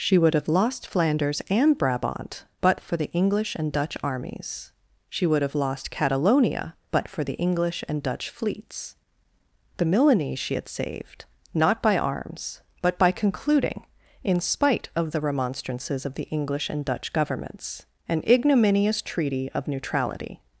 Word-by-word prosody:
She 190 - +5
would 165 -2 +5
have 150 - +1
lost 210 +11 +1
Flanders 150 -4 +1
and 275 +9 +4
Brabant 125 -2 -2
but 185 0 +4
for 170 - -4
the 155 -2 -3
English 200 +4 +1
and 155 -2 -3
Dutch 145 0 -2
armies. 130 -3 -6 0.4
She 175 - +1
would 155 -2 +3
have 140 - -2
lost 135 -2 -2
Catalonia 165 - +2
but - - +1
for 175 -6 -4
the 135 -2 -4
English 175 -1 0
and 150 -1 -3
Dutch - - -4
fleets. - - -6 0.8
The 175 - +1
Milanese 195 - +4
she - - -2
had - - -5
saved, - - -7 0.3
not - - +3
by - - +5
arms, - - -5 0.2
but 180 0 +1
by 180 -1 +6
concluding, 220 +10 0 0.4
in 185 -3 +2
spite 280 +9 +2
of 165 -2 0
the 160 -1 -1
remonstrances 130 -1 -3
of 140 -1 -6
the - - -5
English 145 -1 -2
and 150 -1 -4
Dutch 130 -4 -4
governments, 155 -2 -3 0.2
an 160 -2 0
ignominious 215 -5 +5
treaty 135 -5 -2
of - - -4
neutrality. 135 -2 -3
160 Hz, 155 wpm, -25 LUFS, 145-195 Hz, 0.8 s, by